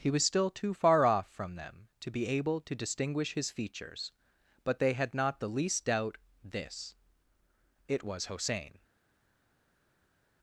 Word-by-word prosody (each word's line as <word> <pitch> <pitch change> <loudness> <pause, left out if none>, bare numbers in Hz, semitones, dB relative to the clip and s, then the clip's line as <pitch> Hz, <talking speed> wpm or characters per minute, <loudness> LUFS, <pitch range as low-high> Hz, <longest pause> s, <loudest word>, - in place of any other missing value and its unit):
He 140 - +2
was 145 +1 +5
still 190 +3 +4
too 200 +1 -3
far 165 -6 +7
off 100 -5 +5
from 95 -4 -9
them 100 +5 -13
to 125 - -7
be 120 -1 -2
able 155 +4 0
to 140 -6 -7
distinguish 145 +6 -1
his 150 -3 -1
features, 110 -5 -7 0.5
but 130 - 0
they 130 -1 +5
had 135 -1 -1
not 135 +1 0
the 105 - -2
least 160 - +1
doubt 110 -2 +1 0.3
this - - -8 0.9
it 140 - +1
was 100 -4 -5
Hossein. - - -3
135 Hz, 150 wpm, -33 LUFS, 115-150 Hz, 0.9 s, far